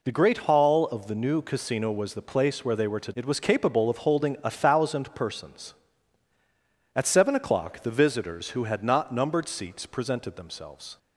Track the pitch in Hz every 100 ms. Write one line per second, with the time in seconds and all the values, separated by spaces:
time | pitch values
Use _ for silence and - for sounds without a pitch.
0 | - 110 196 240 - 147 147 156 156 113
1 | 101 107 123 156 - 139 - 113 110 104
2 | 104 - - 131 143 - 123 110 107 104
3 | - 117 123 143 - 254 185 117 113 117
4 | 151 147 147 135 113 - 147 151 156 143
5 | 131 - 113 - 69 64 - _ _ _
6 | _ _ _ _ _ _ _ _ _ 131
7 | - 185 208 - - 98 82 - 120 117
8 | 147 120 87 85 - 127 110 107 110 135
9 | 151 120 143 165 - - 92 - - -
10 | 123 123 - 87 85 - 78 69 - -
11 | _